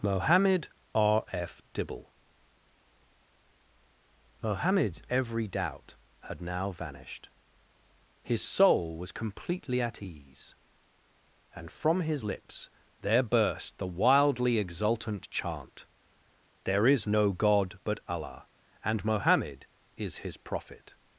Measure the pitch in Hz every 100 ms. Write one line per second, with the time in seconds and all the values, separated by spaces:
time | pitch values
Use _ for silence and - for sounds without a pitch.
0 | 101 98 98 180 196 185 - _ _ 110
1 | 107 107 - 92 90 - _ - 92 62
2 | - _ _ _ _ _ _ _ _ _
3 | _ _ _ _ _ _ _ _ _ _
4 | _ _ _ _ 113 98 151 196 113 -
5 | - 127 117 117 107 101 85 69 - -
6 | _ _ - 76 87 90 98 90 80 69
7 | 65 - - _ _ _ _ _ _ _
8 | _ _ - 117 - - 190 123 82 82
9 | 90 - 113 - - 180 - 127 120 -
10 | 98 78 69 - - - _ _ _ _
11 | _ _ _ _ _ 92 82 - 156 185
12 | 160 147 107 - - - - _ _ _
13 | 98 117 117 117 101 82 - - 92 87
14 | 117 139 147 127 123 117 92 85 107 117
15 | - 101 - - 92 78 65 - - _
16 | _ _ _ _ _ _ - 98 117 135
17 | 104 107 104 92 107 104 95 - - 104
18 | - 85 73 67 - _ _ _ 107 110
19 | 98 107 147 147 82 67 - _ _ -
20 | 101 - 92 - - 90 - 57 - -
21 | _